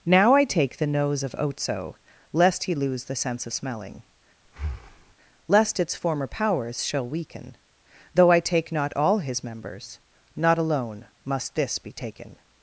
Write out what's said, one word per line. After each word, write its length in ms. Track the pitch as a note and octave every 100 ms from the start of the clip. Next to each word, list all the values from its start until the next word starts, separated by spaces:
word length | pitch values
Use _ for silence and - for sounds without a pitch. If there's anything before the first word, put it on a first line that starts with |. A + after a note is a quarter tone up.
"Now 280 | - F#3 G#3+
I 120 | C#4
take 320 | C#4+ F3 C3+ -
the 100 | D3
nose 340 | D3 C#3+ C#3+
of 140 | C3+
Otso, 600 | - D3 - - G2+ F2 - _ _ _
Lest 300 | D#3 F3+ -
he 100 | -
lose 320 | D3+ C#3 B2+
the 100 | -
sense 300 | C#3 C3 B2
of 80 | A#2+
smelling, 520 | - C3+ A2+ G2+ - - _ _ _ _ - D2 C2 - - _ _ _ _ -
Lest 320 | G3+ G#3+ -
its 140 | E3+
former 320 | - E3+ D3 C3+
powers 580 | - G#3+ D#3+ A#2 B2
shall 240 | - C#3+ B2
weaken; 480 | D#3 D#3+ - - - _ _ _ - -
Though 160 | F3+ F3
I 100 | F3
take 300 | - E3+ D#3+
not 220 | D#3+ C#3+
all 260 | - D#3 G#3+
his 220 | C#3 B2
members, 560 | A#2+ A2+ G#2 F#2 - - _ _ _ -
Not 220 | E3 E3
alone 480 | D#3+ D3 A#2 G#2 G2+ _
must 300 | C#3 C3+ -
this 240 | - C3+ -
be 160 | A2
taken. 420 | - A#2 - A2+ G2+ _ _